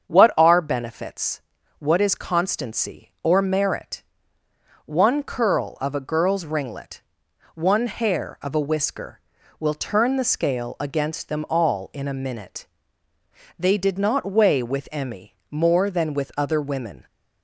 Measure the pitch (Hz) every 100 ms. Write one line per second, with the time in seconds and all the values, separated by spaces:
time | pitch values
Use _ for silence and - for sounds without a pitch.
0 | _ 175 226 - 165 175 151 123 117 -
1 | 107 - - - _ _ _ _ 143 175
2 | 202 - - 175 185 - 120 - - -
3 | - _ 160 185 196 190 202 127 - -
4 | _ _ _ _ _ _ _ _ - 151
5 | 214 285 - - 220 156 104 - 139 139
6 | 135 160 180 196 160 151 131 92 - -
7 | _ _ _ _ _ - 170 208 240 -
8 | 226 160 92 - 139 151 143 156 - -
9 | 82 - _ _ _ _ 151 151 - 208
10 | 247 269 247 - 151 123 120 - 147 151
11 | 151 151 - 151 - 165 160 101 95 139
12 | 139 135 135 120 95 - - _ _ _
13 | _ _ _ _ - - 180 202 190 180
14 | 202 262 202 202 208 139 120 135 - 151
15 | 135 101 101 _ _ 147 170 175 202 175
16 | 156 143 139 - 143 156 139 135 113 67
17 | - _ _ _